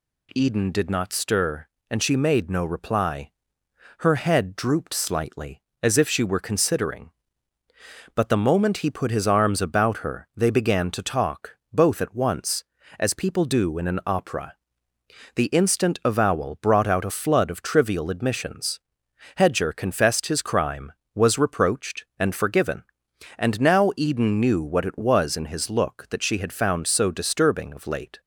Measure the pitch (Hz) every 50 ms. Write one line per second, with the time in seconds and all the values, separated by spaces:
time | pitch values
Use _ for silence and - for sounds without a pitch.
0 | _ _ _ _ _ _ - 131 131 135 107 104 98 95 85 104 92 87 98 92
1 | 90 - - - - - 110 98 90 80 76 76 78 _ _ _ _ _ 120 110
2 | - - 139 131 143 156 156 123 87 85 92 90 87 80 85 80 - - 113 104
3 | 95 85 73 71 71 _ _ _ _ _ _ _ _ _ _ _ - - - _
4 | - 165 156 135 - 170 170 135 101 92 95 - - 120 143 165 - _ - -
5 | - - 90 78 80 78 - - 76 71 69 _ _ _ _ _ - 117 104 139
6 | 151 - - - 120 95 95 92 - - 104 98 - - 170 - 104 78 - -
7 | - - _ _ _ _ _ _ _ _ _ _ _ _ _ _ - - - -
8 | - - _ - 110 _ 113 104 104 123 160 202 208 208 196 - - 151 - -
9 | 139 117 120 110 95 104 101 104 107 107 101 - 95 82 - 104 107 113 104 -
10 | - 76 64 64 - _ _ 98 113 117 110 127 113 113 104 92 90 90 - -
11 | 95 - - 131 107 80 71 - - - - _ _ _ - 113 165 165 - -
12 | 90 - - 113 131 127 92 65 - - - - - _ _ _ _ - - -
13 | - 104 - - - 190 - 185 170 127 135 123 98 85 78 85 85 90 90 -
14 | - - 95 92 _ - - 69 69 - - _ _ _ _ _ _ _ _ _
15 | _ _ _ - - - _ - 120 - - 165 190 185 - - 190 175 175 -
16 | _ 127 107 113 110 101 90 78 69 69 71 _ - 107 110 104 104 104 92 90
17 | 87 98 - - - 151 151 135 95 80 85 - - - - 156 131 107 98 85
18 | 76 85 92 90 117 131 117 - - - - - - - - - _ _ _ _
19 | _ _ _ _ - - - - 190 180 123 - 90 78 - - - 95 - -
20 | 113 113 117 - - - 156 143 - - - 98 78 71 71 71 69 69 - _
21 | _ _ _ 101 110 117 - - 147 143 - - 90 87 113 - - - - -
22 | - _ _ _ 95 98 90 - 107 101 101 95 92 - 69 - _ _ _ _
23 | _ _ _ _ - - - - - 117 104 104 131 156 180 196 202 196 - -
24 | 151 151 143 120 117 107 104 104 117 127 110 85 78 73 82 90 87 95 - -
25 | 107 123 127 101 80 71 - 85 78 73 85 80 - - 107 117 98 - _ -
26 | - _ - 92 - - 113 95 98 85 - - 117 101 90 85 80 - - -
27 | 110 95 82 - 82 - - - 160 151 95 85 76 71 73 71 - - 76 67
28 | - _ - - _